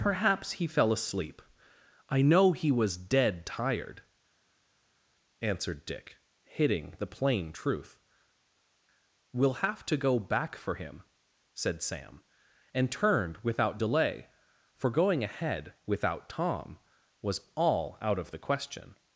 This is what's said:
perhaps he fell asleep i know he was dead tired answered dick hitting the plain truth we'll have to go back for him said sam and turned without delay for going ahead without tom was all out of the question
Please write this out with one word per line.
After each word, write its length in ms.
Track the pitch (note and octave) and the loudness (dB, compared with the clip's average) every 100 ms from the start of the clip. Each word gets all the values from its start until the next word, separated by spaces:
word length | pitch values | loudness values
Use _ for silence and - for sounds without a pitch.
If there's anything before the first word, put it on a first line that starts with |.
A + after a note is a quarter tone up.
perhaps 520 | G#3 F3+ G#3+ F#3+ - | 0 2 2 0 -4
he 120 | - | -4
fell 260 | E3 - A2+ | 0 4 4
asleep 520 | A2 - F#2+ D#2 - - _ - - _ _ _ | 2 0 -4 -4 -8 -20 _ -20 -20 _ _ _
i 140 | C3+ | 4
know 300 | C#3 E3+ F#3+ | 8 8 6
he 180 | D#3+ D3+ | 4 2
was 260 | A#2+ G#2+ F2+ | 4 2 0
dead 480 | F2+ C3 A#2+ F2 | 0 2 2 0
tired 560 | - - B2+ G#2+ - - _ _ _ _ _ _ _ _ _ _ _ _ _ _ | -8 -4 -2 -2 -6 -14 _ _ _ _ _ _ _ _ _ _ _ _ _ _
answered 440 | A2 F#2 - D2 | -2 -2 -4 -6
dick 340 | - D2+ - - _ _ | -8 -10 -12 -20 _ _
hitting 520 | _ - D3 F2+ D2 - | _ 0 2 2 -4 -8
the 80 | G2 | -8
plain 440 | - C#3 A2+ D#2+ | -2 0 0 -2
truth 460 | - C#3+ F2 - - _ _ _ _ _ _ _ _ _ _ _ _ _ | -6 -4 -4 -6 -20 _ _ _ _ _ _ _ _ _ _ _ _ _
we'll 340 | B2 C3+ B2 G3 | 2 2 2 -4
have 180 | G#3+ - | -4 -4
to 100 | D3 | 0
go 220 | C3+ B2 | 2 0
back 360 | F#2+ A2 D#3 - | 0 -2 -2 -8
for 200 | - E2+ | -6 -6
him 280 | D#2 - - _ _ _ _ | -8 -12 -20 _ _ _ _
said 300 | - - E2 | -4 -4 -2
sam 420 | - D2+ G#1+ C2+ _ _ _ _ _ C3+ | -6 -8 -12 -20 _ _ _ _ _ 0
and 160 | B2+ | 0
turned 460 | - G#3+ D#3 E2+ E2 | 2 2 2 0 -2
without 420 | A#2 A2+ G#2+ G#2 | -2 0 0 0
delay 540 | A2 D3 C3 - - _ _ _ _ | 0 2 0 -2 -14 _ _ _ _
for 160 | _ B2+ | _ 0
going 340 | A#2+ F#3+ E3 | 2 2 2
ahead 500 | G#2 - E3 E2+ D2+ _ - | -2 -4 -4 -4 -6 _ -4
without 420 | G2+ F#2 E2 - | 0 0 -2 -8
tom 500 | - F3 G2+ - F2 _ _ _ _ | -4 -2 -2 -8 -16 _ _ _ _
was 280 | G#2 F#2+ _ - | -4 -4 _ 0
all 420 | E3+ G2+ D#2 - | 2 2 -2 -4
out 160 | G#2+ F#2+ | -2 -2
of 120 | E2+ | -2
the 140 | E2 | -10
question 540 | - C#3 - - - - _ | -4 -4 -4 -12 -16 -20 _